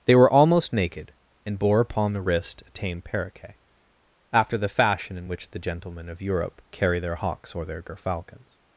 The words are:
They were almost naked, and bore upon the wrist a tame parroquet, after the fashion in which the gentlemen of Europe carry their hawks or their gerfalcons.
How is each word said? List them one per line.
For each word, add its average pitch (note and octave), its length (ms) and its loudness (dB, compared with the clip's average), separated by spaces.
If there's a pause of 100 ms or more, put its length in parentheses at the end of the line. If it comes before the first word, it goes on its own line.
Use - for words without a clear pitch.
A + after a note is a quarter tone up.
They B2 100 6
were B2+ 160 8
almost D#3+ 420 4
naked, F#2 400 -4 (320)
and G#2 140 -6
bore G#2 200 4
upon G#2+ 340 0
the G2 100 -6
wrist F2 440 -2
a - 60 -20
tame F2 300 -8
parroquet, - 560 -8 (760)
after A2+ 260 2
the G2+ 120 -2
fashion G#2 480 -2
in F2+ 120 -12
which - 240 -10
the G#2 80 -10
gentlemen E2+ 480 -10
of E2+ 140 -12
Europe F#2 480 -4
carry F2 300 0
their E2+ 160 -6
hawks - 400 -8
or E2 100 -6
their E2 160 -10
gerfalcons. - 760 -10 (160)